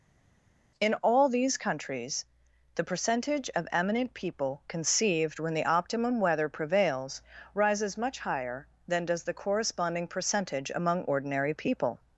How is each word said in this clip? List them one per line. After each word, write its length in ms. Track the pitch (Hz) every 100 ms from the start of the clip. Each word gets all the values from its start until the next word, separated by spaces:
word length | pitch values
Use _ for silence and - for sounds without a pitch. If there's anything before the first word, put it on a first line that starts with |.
| _ _ _ _ _ _ _ _
In 140 | 214 -
all 240 | 202 247 285
these 280 | 247 262 -
countries 680 | 214 156 - 131 120 - - _ _ _ _
the 80 | -
percentage 680 | 170 180 - 233 254 294 254
of 180 | 175 165
eminent 420 | 170 185 226 254
people 520 | - 180 - 135 139 -
conceived 720 | 170 156 - 220 160 160 -
when 160 | 160
the 120 | 160 143
optimum 520 | 170 - 226 240 240
weather 300 | 185 156 151
prevails 760 | - 151 196 180 131 135 - - - -
rises 420 | 196 208 208 208 214
much 220 | 247 -
higher 480 | 190 147 127 127 - _ -
than 180 | 175 170
does 160 | 170
the 120 | -
corresponding 760 | 175 202 202 226 - 175 170 170
percentage 640 | 185 170 208 185 139 139
among 300 | - 175 180
ordinary 500 | - 139 139 139 143
people. 460 | 156 - 254 127 113 _